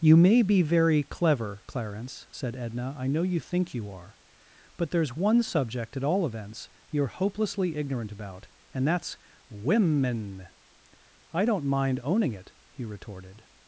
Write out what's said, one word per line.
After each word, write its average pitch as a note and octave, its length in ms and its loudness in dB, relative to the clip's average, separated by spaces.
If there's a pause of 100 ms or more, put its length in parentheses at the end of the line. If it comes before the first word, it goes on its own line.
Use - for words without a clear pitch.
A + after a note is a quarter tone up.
"You D#3+ 140 10
may F#3+ 240 8
be F#3+ 220 4
very D#3+ 400 4
clever, A2+ 640 -2
Clarence," A2 640 -8
said A#2+ 240 -6
Edna, B2 420 -6
"I C3 120 -4
know D#3 140 0
you F3+ 180 0
think F3+ 340 -2
you G2+ 160 -6
are, F#2 260 -16 (600)
but E3+ 140 -2
there's D3+ 260 0
one A3 260 2
subject A#2+ 540 -2
at B2+ 80 -4
all F3+ 200 0
events A2 440 -8 (200)
you're C#3+ 180 0
hopelessly G3 680 -2
ignorant C3 380 -4
about G2 340 -12 (260)
and C3 140 0
that's F3 300 -2 (320)
Women!" A#2 960 0 (880)
"I F3+ 120 0
don't G3 200 0
mind C3+ 400 2
owning F3 260 2
it," F#2+ 220 -12 (180)
he B2 140 -8
retorted. G2 580 -12 (240)